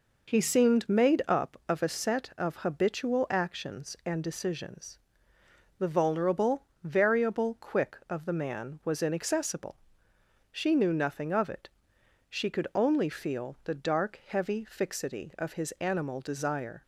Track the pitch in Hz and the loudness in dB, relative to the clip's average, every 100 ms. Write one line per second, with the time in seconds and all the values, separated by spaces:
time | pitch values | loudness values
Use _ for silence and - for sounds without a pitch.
0 | _ _ - 226 - 254 240 233 - 208 | _ _ 0 2 4 6 6 6 4 4
1 | 247 302 - 160 135 - - 165 165 - | 6 4 2 0 0 -8 -4 -2 0 -2
2 | - 247 - - 175 - 180 147 196 - | -2 -2 -4 -6 -6 -2 -6 2 0 2
3 | 247 247 - 190 175 - - 104 139 - | -2 0 0 0 -2 -6 -10 -10 -12 -10
4 | 175 165 160 - 190 160 - - - - | -4 -4 -4 -4 -6 -6 -10 -14 -18 -20
5 | _ _ _ _ _ _ _ _ 180 160 | _ _ _ _ _ _ _ _ 0 4
6 | 160 160 180 180 220 277 _ _ 170 175 | 2 2 2 2 2 0 _ _ 0 4
7 | 208 233 233 214 226 226 - 202 139 - | 4 4 2 0 -2 -4 -2 0 0 -6
8 | - 170 165 170 139 110 123 151 - 156 | -8 -6 -2 -2 -2 -4 -8 -6 -4 -2
9 | 160 165 - 320 - - - - _ _ | 0 -2 -2 -2 -2 -8 -12 -16 _ _
10 | _ _ _ _ _ - 311 311 185 160 | _ _ _ _ _ -4 2 4 4 2
11 | 147 - 151 202 196 - - _ _ _ | 0 -2 -2 -2 -2 -8 -14 _ _ _
12 | _ _ _ - 202 190 - 185 254 302 | _ _ _ -6 -4 -2 -2 0 2 2
13 | 165 - 160 127 123 143 - 147 165 156 | 0 -2 -4 -4 -6 -10 -8 -4 0 0
14 | 208 - - 196 185 214 220 - 185 - | -2 -8 -4 -2 -2 -4 -6 -4 -4 -4
15 | 143 110 - - 160 - 156 - 180 185 | -6 -8 -10 -8 -8 -4 -6 -4 -2 -2
16 | 147 131 135 139 147 147 117 120 | -2 -6 -6 -4 -2 -2 -6 -10